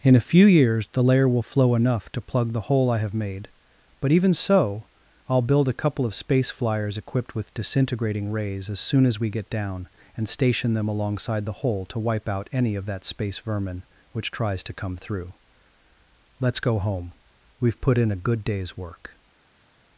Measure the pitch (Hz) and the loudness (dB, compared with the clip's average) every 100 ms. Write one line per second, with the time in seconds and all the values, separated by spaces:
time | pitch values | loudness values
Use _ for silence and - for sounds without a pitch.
0 | 131 127 - 170 202 170 123 113 104 - | 8 6 6 8 8 8 4 2 -2 0
1 | 123 131 135 123 - 139 127 117 120 113 | 4 4 4 2 0 2 4 4 2 0
2 | - 123 - 127 117 113 - 135 127 113 | -4 -10 -4 -2 -2 -4 0 0 2 0
3 | 107 110 104 95 101 _ _ _ _ _ | -2 -4 -4 -8 -12 _ _ _ _ _
4 | 139 170 190 170 - 196 110 104 - _ | 2 4 4 0 2 2 2 -4 -12 _
5 | _ _ - 131 120 143 131 127 151 - | _ _ -2 0 2 2 2 0 -4 -2
6 | 123 - - 135 127 - 117 107 104 101 | -4 -4 0 0 0 -2 -2 -2 -4 -6
7 | - 127 - 113 - - 104 139 131 113 | -4 -6 -4 -8 -8 -8 -2 0 0 -2
8 | 113 104 101 110 104 98 95 101 - 135 | -4 -2 -4 -4 -4 -6 -6 -6 0 4
9 | 127 104 113 107 98 110 101 92 92 _ | 4 2 -4 -4 -6 -6 -6 -8 -12 _
10 | - - 110 - 127 117 120 110 107 104 | -16 -8 -6 0 0 2 0 0 -2 -2
11 | 104 104 - 107 104 101 131 101 95 117 | -2 -4 -4 -4 -4 -4 -4 -4 -6 -4
12 | 110 110 - 98 101 131 120 101 98 95 | -2 -2 -4 -6 -4 -2 -2 -2 -6 -6
13 | - - 104 - 117 104 98 90 - _ | -8 -6 -6 -6 -6 -4 -4 -8 -14 _
14 | _ 117 - - 110 95 - - 95 90 | _ -8 -8 -4 -4 -4 -8 -8 -8 -8
15 | - 101 87 - _ _ _ _ _ _ | -8 -8 -8 -16 _ _ _ _ _ _
16 | _ _ _ _ 127 - 123 110 104 95 | _ _ _ _ -2 0 0 0 -2 -4
17 | 87 - _ _ _ _ 120 - - 120 | -8 -16 _ _ _ _ -2 0 0 2
18 | 113 95 123 117 104 101 92 - 87 82 | 2 0 -2 -2 -2 -4 -6 -10 -14 -14
19 | - - _ _ _ _ _ _ _ | -20 -20 _ _ _ _ _ _ _